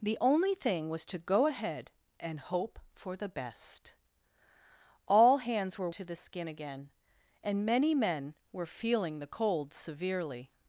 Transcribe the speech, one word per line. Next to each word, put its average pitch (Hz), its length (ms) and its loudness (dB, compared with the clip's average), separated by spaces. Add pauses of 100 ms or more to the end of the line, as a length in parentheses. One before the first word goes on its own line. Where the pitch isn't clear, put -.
The 214 180 -2
only 330 360 4
thing 170 340 -2
was 160 180 -4
to - 120 -6
go 202 280 2
ahead 170 440 -4 (280)
and 160 200 -6
hope 180 400 -4 (160)
for 185 200 -10
the 196 140 -8
best. - 640 -12 (1120)
All 233 320 8
hands 220 400 -2
were 180 160 -2
to 190 120 -8
the 170 120 -6
skin 170 320 -8
again 147 420 -10 (540)
and 202 220 0
many 269 280 4
men 160 400 0 (160)
were 180 160 -6
feeling 202 520 -2
the 147 80 -8
cold 165 480 -2
severely. 156 760 -6 (180)